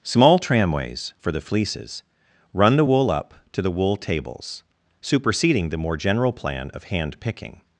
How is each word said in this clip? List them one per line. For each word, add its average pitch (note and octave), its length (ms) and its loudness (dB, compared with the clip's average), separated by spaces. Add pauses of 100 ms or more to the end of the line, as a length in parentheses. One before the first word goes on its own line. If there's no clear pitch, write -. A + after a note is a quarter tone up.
Small D3 360 6
tramways, D2+ 760 -2
for - 140 -4
the D2+ 100 -4
fleeces, - 600 -6 (500)
run G#2 240 4
the D#3 80 4
wool C3 280 2
up D2+ 240 -4 (180)
to - 80 -4
the F#2+ 100 -2
wool F#2+ 260 0
tables, - 680 -8 (380)
superseding C3 680 0
the D#2+ 80 -4
more D#2+ 220 -4
general A2+ 340 0
plan C#2 400 -6
of - 120 -14
hand D#2+ 360 -6
picking. - 400 -10 (200)